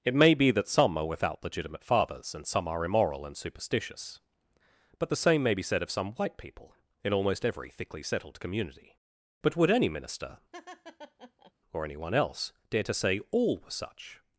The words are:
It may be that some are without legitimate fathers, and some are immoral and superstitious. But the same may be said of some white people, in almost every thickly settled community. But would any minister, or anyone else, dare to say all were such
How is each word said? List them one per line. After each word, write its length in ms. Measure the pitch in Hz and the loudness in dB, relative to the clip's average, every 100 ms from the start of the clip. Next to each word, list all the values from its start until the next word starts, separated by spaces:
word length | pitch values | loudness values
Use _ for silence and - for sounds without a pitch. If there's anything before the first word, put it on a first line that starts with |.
It 120 | 123 | 2
may 180 | 131 160 | 8 8
be 160 | 147 135 | 8 6
that 160 | 104 - | 4 2
some 300 | - 127 80 | 4 4 2
are 80 | |
without 380 | 78 110 87 - | -2 0 -2 -2
legitimate 400 | 87 85 78 76 | -8 -6 -8 -10
fathers, 500 | - 120 - - - | 0 2 2 -4 -10
and 140 | - - | -12 -4
some 200 | 101 85 | -4 -2
are 160 | 82 | -4
immoral 420 | 85 110 90 69 | 2 2 2 -2
and 120 | 73 71 | -10 -10
superstitious. 840 | - - - 120 - - - - _ _ _ _ _ _ _ _ | -12 -10 -2 -2 -2 -14 -16 -16 _ _ _ _ _ _ _ _
But 120 | - | -4
the 60 | |
same 280 | 143 170 160 | 2 4 4
may 100 | 123 | 4
be 80 | 98 | 2
said 220 | 87 92 | 0 -2
of 80 | 87 | -2
some 220 | - 95 | -4 -4
white 240 | 120 202 - | -4 -6 -6
people, 360 | - - - _ _ _ | -16 -18 -20 _ _ _
in 80 | 101 | -2
almost 320 | 101 98 92 | 0 0 0
every 260 | 120 - 65 | -2 -4 -14
thickly 320 | - - 80 | -12 -12 -10
settled 380 | - 104 - - | -6 -6 -6 -12
community. 580 | 92 101 87 - - _ _ _ _ _ | -6 -4 -4 -8 -20 _ _ _ _ _
But 140 | 151 165 | -2 2
would 140 | 165 | 4
any 200 | 240 147 | 4 2
minister, 480 | 76 62 - 65 - _ 349 359 349 330 _ 294 _ 247 _ - _ _ | -2 -8 -10 -12 -12 _ -18 -16 -18 -20 _ -20 _ -20 _ -20 _ _
or 120 | 82 | -8
anyone 300 | 78 73 82 | -8 -8 -2
else, 360 | 120 87 - - _ _ | 0 0 -4 -12 _ _
dare 140 | 110 | -2
to 100 | 101 | -2
say 280 | - 98 98 - | -2 0 -2 0
all 280 | 233 233 87 | 0 2 -2
were 120 | - | -6
such 480 | - - - - - _ | -12 -12 -14 -20 -20 _